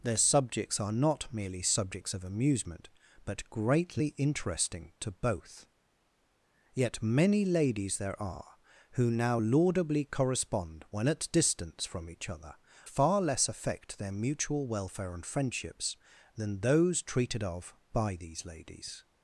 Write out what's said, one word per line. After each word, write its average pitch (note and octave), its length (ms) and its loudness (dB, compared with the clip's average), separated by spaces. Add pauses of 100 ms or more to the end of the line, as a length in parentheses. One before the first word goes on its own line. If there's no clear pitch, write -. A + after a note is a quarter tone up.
Their A#2 140 0
subjects A#2 600 4
are G2+ 120 -2
not C3+ 400 2
merely F#2+ 300 -6
subjects F#2+ 540 -2
of F2+ 80 -8
amusement; G#2 680 0 (340)
but - 280 -8
greatly D3 680 0
interesting F#2+ 840 -2
to - 120 -6
both: - 560 -4 (1040)
yet A#2+ 300 0
many F3+ 420 4
ladies C3 540 2
there G2 200 -4
are F#2 380 -8 (360)
who A#2+ 180 4
now A#2+ 280 2
laudably D3+ 680 4
correspond, G#2 840 -2
when G#2+ 160 -2
at D#3 280 0
distance F2 520 0
from E2+ 240 -8
each - 200 -10
other, D2+ 260 -10 (280)
far F3+ 380 2
less C#3+ 260 0
affect - 500 -6
their G2 140 -6
mutual C#3 560 -2
welfare G2 460 -4
and E2+ 120 -10
friendships, - 680 -4 (400)
than G#2 240 -2
those D#3 420 4
treated A#2+ 400 0
of F2+ 320 -6 (200)
by G#2 240 2
these E2 260 -12
ladies. - 640 -14 (180)